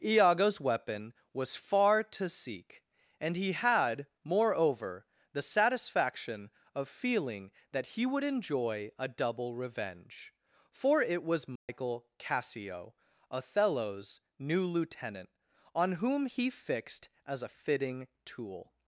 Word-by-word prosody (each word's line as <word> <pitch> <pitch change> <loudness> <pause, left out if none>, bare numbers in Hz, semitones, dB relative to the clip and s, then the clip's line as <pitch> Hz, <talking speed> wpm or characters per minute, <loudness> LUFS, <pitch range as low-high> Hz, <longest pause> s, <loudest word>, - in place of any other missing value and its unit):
Iago's 200 -1 +7
weapon 110 -1 -2 0.2
was 130 0 -1
far 200 +2 +5
to 195 -3 -3
seek, 120 - -3 0.4
and 160 +3 -1
he 190 +1 0
had, 215 -10 +3 0.2
moreover, 150 - +2 0.3
the 140 - -2
satisfaction 125 - +2 0.2
of 140 -1 -3
feeling 125 - -2 0.2
that 135 -2 -2
he 235 +3 -1
would 280 +2 +1
enjoy 125 - -1
a 130 - -2
double 120 0 -3
revenge, 110 -8 -7 0.4
for 290 +4 +4
it 175 0 0
was 165 -3 0
Michael 120 -1 -6
Cassio, 100 -8 -4 0.4
Othello's 120 - 0 0.2
new 165 +7 +1
lieutenant, 160 - -3 0.4
on 180 +2 +3
whom 270 +8 +1
he 255 0 0
fixed - - -4 0.2
as 135 -2 -4
a - - -5
fitting 130 -3 -2 0.2
tool. 105 -6 -9
140 Hz, 115 wpm, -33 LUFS, -, 0.4 s, Iago's